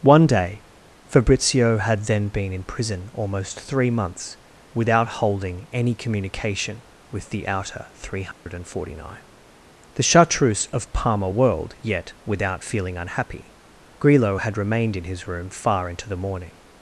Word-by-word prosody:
One 145 +4 +10
day, 105 - +1 0.4
Fabrizio 130 -3 +5
had 110 0 0
then 105 -2 0
been 100 -2 -4
in 95 0 -7
prison 105 -2 -6
almost 100 -3 -5
three 130 -3 0
months, 105 -6 -4 0.4
without 115 0 +3
holding 100 -4 -3
any 120 -1 0
communication 100 -2 -4 0.3
with - - -9
the - - -7
outer 95 0 -5
three 95 0 -9
hundred 90 -1 -13
forty 85 - -9
nine - - -15 0.7
The - - -1
Chartreuse 140 - +6
of - - -5
Parma 105 -5 0
world, 120 +5 +1
yet - - -4
without 100 -3 -2
feeling 90 -5 -4
unhappy, 85 +1 -7 0.5
Grillo 125 -10 +6
had 110 +2 -3
remained 110 +1 0
in 90 -2 -7
his 90 -1 -9
room 90 +1 -8
far 90 -1 -1
into 85 - -10
the 95 -3 -7
morning. 95 -3 -7
105 Hz, 145 wpm, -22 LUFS, 95-115 Hz, 0.7 s, One